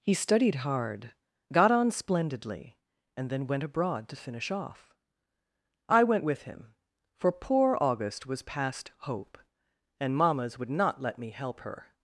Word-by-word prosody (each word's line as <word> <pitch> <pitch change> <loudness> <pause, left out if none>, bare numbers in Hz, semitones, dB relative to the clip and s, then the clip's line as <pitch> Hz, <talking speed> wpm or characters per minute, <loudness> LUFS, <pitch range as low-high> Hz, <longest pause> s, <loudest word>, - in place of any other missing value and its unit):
He 200 - +2
studied 215 +3 +4
hard, 120 -5 -4 0.4
got 180 +6 +8
on 240 0 +5
splendidly, 165 - -4 0.4
and 130 0 -6
then 135 +1 -3
went 140 +1 -2
abroad 160 -6 -3
to - - -11
finish 125 -4 -7
off. 195 0 -8 0.9
I 230 +1 +8
went 225 -7 +3
with 150 -3 -2
him; 110 -1 -16 0.4
for 180 - +2
poor 265 +8 +3
August 115 -6 -1
was 130 -1 -6
past 135 -2 -5
hope, - - -9 0.6
and 135 0 -1
mammas 130 -8 +2
would 125 0 -7
not 150 0 +1
let 120 -2 -4
me 115 -2 -10
help 125 +1 -8
her. - - -12
140 Hz, 155 wpm, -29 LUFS, 125-185 Hz, 0.9 s, got